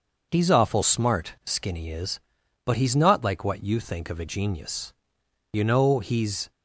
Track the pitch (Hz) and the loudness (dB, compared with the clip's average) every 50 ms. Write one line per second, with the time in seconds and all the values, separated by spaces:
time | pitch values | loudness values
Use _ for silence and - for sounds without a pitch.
0 | _ _ _ _ _ _ - 170 175 175 175 120 110 - - 104 92 - - - | _ _ _ _ _ _ 0 2 4 6 6 6 6 4 2 0 2 2 2 2
1 | 117 120 113 85 82 - - _ _ - - - - 104 87 82 80 82 80 82 | 2 2 0 0 -2 -8 -16 _ _ -8 -8 -4 -4 -6 -6 -4 -6 -8 -6 -6
2 | 90 - - - _ _ _ _ _ _ _ _ _ - 120 110 135 123 120 147 | -6 -6 -8 -10 _ _ _ _ _ _ _ _ _ -2 0 0 0 2 4 4
3 | 156 185 202 - 113 101 95 - - 98 95 - - 101 110 117 - - 98 87 | 4 4 4 4 0 -2 -4 -2 -4 -4 -4 -4 -4 -2 -2 -4 -2 -6 -8 -8
4 | 82 - 87 82 82 80 - 101 101 104 95 76 - - - - - - _ _ | -6 -8 -8 -8 -8 -8 -4 -4 -2 -2 -2 -4 -6 -10 -10 -10 -10 -12 _ _
5 | _ _ _ _ _ _ _ _ _ _ - 104 107 110 117 131 135 139 139 123 | _ _ _ _ _ _ _ _ _ _ -2 0 2 2 4 4 4 4 2 0
6 | 98 - 120 117 110 104 101 - - - _ _ | 0 -2 -2 0 0 -2 -4 -6 -10 -12 _ _